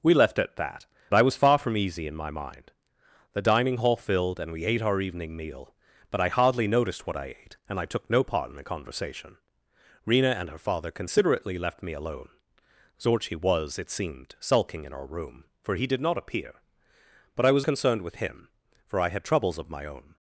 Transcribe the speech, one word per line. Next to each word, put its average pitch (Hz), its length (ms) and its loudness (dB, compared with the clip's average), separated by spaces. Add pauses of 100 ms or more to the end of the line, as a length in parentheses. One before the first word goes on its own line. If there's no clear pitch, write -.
We 165 120 8
left 123 240 6
it 101 40 2
at - 120 -6
that, - 300 -6 (280)
I 107 80 8
was 127 140 4
far 143 220 6
from 113 180 -2
easy 85 300 -2
in 76 100 -6
my 78 140 -6
mind. 73 420 -12 (600)
The 101 100 -2
dining 117 360 4
hall 120 180 4
filled, 90 420 0
and 82 140 -6
we 82 140 -6
ate 113 160 0
our 101 180 0
evening 85 360 -6
meal, 73 380 -12 (360)
but 95 100 -4
I 90 80 2
hardly 123 400 2
noticed 107 380 0
what 76 100 -6
I 69 180 -10
ate - 220 -20 (120)
and 98 100 -6
I 85 80 -4
took - 220 -6
no 120 160 2
part 67 260 -4
in 67 60 -16
the 67 80 -16
conversation. - 720 -10 (680)
Rena 131 240 4
and 92 180 -4
her 73 100 -12
father 82 320 -4
considerately 104 680 0
left 85 240 -6
me 85 120 -8
alone; 73 340 -8 (720)
Zorchi 113 400 0
was, 82 380 0
it 92 120 -10
seemed, 71 500 -8
sulking 104 440 0
in 67 80 -14
our 67 140 -10
room, 73 380 -10 (180)
for 101 120 -2
he 120 120 -2
did 127 160 -2
not 165 160 -2
appear. - 380 -8 (760)
But 123 120 2
I 135 60 6
was 139 120 2
concerned 127 380 0
with 85 140 -10
him, 69 320 -8 (380)
for 98 140 -2
I 87 80 2
had 95 160 -4
troubles 101 340 0
of 80 120 -12
my 73 140 -10
own. 71 300 -14 (100)